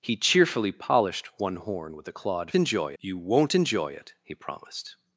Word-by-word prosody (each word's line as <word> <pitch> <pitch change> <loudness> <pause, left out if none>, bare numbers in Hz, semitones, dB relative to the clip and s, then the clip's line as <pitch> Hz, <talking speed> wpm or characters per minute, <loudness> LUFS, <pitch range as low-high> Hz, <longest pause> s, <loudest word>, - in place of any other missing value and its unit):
He 115 -2 -3
cheerfully 120 - +4
polished - - 0
one 95 -3 -3
horn 85 -5 -9
with 75 - -18
a - - -9
clawed 85 -1 -6
enjoy. 165 -12 +1
"You 95 -1 -8
won't 145 - +2
enjoy 180 -2 +1
it!" 440 - -17
he - - -13
promised. 420 -1 -12
105 Hz, 175 wpm, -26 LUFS, -, -, cheerfully